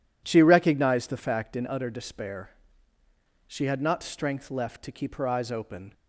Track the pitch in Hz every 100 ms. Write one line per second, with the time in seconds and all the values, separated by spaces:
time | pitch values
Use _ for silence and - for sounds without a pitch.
0 | _ _ - 170 160 175 170 143 135 127
1 | - 127 - 113 107 120 123 131 123 117
2 | - - 101 98 - _ _ _ _ _
3 | _ _ _ _ _ - 139 135 151 170
4 | - - 147 139 - 131 117 - - -
5 | 135 - 131 123 120 117 107 95 98 _